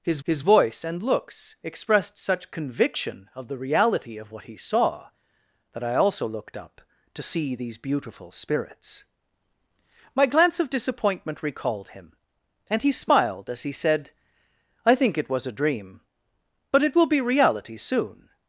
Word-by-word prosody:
His 165 -4 -1
his 150 -2 -2
voice 200 - +4
and 170 +2 -6
looks 435 - -1
expressed 205 -2 +1
such 180 -2 -1
conviction 125 -8 -1
of 130 -2 -13
the 140 - -8
reality 130 - 0
of 110 0 -15
what 110 -1 -14
he - - -16
saw, - - 0 0.7
that 115 - -9
I 120 +1 -3
also 200 - +2
looked 110 -2 -11
up - - -15 0.3
to - - -2
see 145 -6 +4
these 120 -2 -8
beautiful 140 +3 -7
spirits. 410 0 -2 1.1
My 275 +1 +4
glance 335 +6 +4
of 315 -7 -1
disappointment 215 - -2
recalled 115 -9 -5
him; 85 -5 -20 0.6
and 220 +1 -1
he 285 - +2
smiled 285 +2 +3
as 125 0 -1
he 145 - -6
said, 155 0 +2 0.7
"I 235 +1 +7
think 255 - +1
it 150 - -3
was 130 0 -2
a 125 -5 -8
dream; 115 -11 -4 0.7
but 275 +2 +4
it 300 0 0
will 340 -1 +6
be 300 -3 +1
reality 245 - +1
soon. - - -3
160 Hz, 160 wpm, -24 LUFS, -, 1.1 s, I